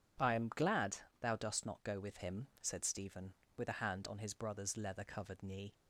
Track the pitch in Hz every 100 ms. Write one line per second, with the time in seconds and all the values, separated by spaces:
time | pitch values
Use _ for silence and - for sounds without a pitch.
0 | _ - 127 117 113 - 165 208 101 -
1 | - _ 120 110 107 - 107 85 - 101
2 | 101 - 90 95 135 - - 90 - -
3 | 98 92 92 - _ - 117 110 110 95
4 | 98 104 107 - 110 104 101 113 104 95
5 | 101 - 95 95 98 95 101 -